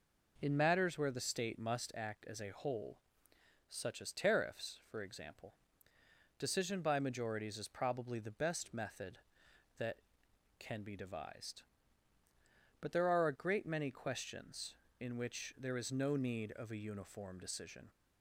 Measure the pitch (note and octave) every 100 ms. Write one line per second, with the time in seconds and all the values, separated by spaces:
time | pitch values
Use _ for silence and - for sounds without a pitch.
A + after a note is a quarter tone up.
0 | _ _ _ - D3 C#3+ D#3 F3+ F#3 D#3
1 | C#3+ B2 - - A2+ - A2+ A#2+ - -
2 | G#2+ G#2 - A2 G2+ F#2+ D3 A#2 - -
3 | _ _ _ _ - _ _ - A#2+ -
4 | G2+ - F#3+ G#3 F2+ - - - - A2+
5 | G2 - D2+ - G#2 _ _ _ - _
6 | - - _ _ C#3+ - F3+ G3 D#3 C#3+
7 | C3+ B2 A#2 A2 G#2+ G#2 G2+ - B2+ B2
8 | B2 A#2 G#2+ G#2 D#3+ E3+ - A#2 G#2 -
9 | F#2+ A#2 _ _ - - _ - A#2 -
10 | _ _ _ _ _ _ - A2+ G#2 G2+
11 | F#2+ F2 - - - - - _ _ _
12 | _ _ _ _ _ - _ _ D3 F3
13 | F3+ F3 D#3+ C3+ E3+ G3+ - D#3 C#3+ -
14 | D3 B2 - - - - - - _ _
15 | B2 A#2+ A#2+ - - - C3 B2 A2 C3
16 | C#3 D3 B2+ A#2 G#2+ - A2+ A2 G#2+ G2+
17 | F#2 - G2 F#2 G2+ - E2 - - _
18 | _ _